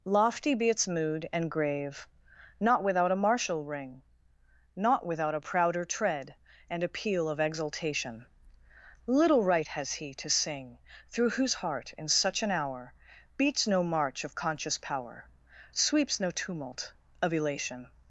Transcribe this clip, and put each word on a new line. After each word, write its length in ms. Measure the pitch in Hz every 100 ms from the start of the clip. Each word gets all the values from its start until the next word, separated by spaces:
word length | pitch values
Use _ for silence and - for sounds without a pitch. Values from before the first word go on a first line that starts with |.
Lofty 520 | 190 202 226 - 294
be 120 | 247 226
its 200 | 220 -
mood 420 | 170 156 156 160
and 200 | 170 165
grave, 560 | 156 147 143 143 143 - - - - - -
Not 240 | 214 247
without 280 | 196 180 180
a 40 |
martial 500 | 190 202 240 - 165
ring, 360 | 147 143 135 131 _ _ _ _ _ - _
Not 300 | - 220 269
without 300 | 175 160 156
a 60 | 151
prouder 440 | - 180 175 175
tread 480 | 170 - 208 151 135 - _ - -
And 100 | 170
a 80 | 175
peal 400 | - 220 185 156
of 100 | 147
exultation: 880 | 156 160 151 - 160 147 131 113 - _ - - - - - -
Little 380 | - 262 330 277
right 240 | 190 170 151
has 260 | 156 139
he 220 | - 147
to 140 | 135 151
sing 500 | - - 143 127 - - - -
Through 200 | - 240
whose 240 | 226 262
heart 400 | - 175 135 - -
in 80 | 151
such 340 | - 196 -
an 80 | 214
hour 460 | 175 143 127 123 - - - - -
Beats 300 | 277 - 220
no 160 | 185
march 400 | 175 160 139 -
of 100 | 147
conscious 460 | - 170 156 156 -
power, 480 | - 139 120 120 - - _ - -
Sweeps 480 | - - 302 277 -
no 120 | 185
tumult 640 | - - 170 127 - - _ _ -
of 100 | 180
elation! 600 | 165 151 143 - 127 123 - -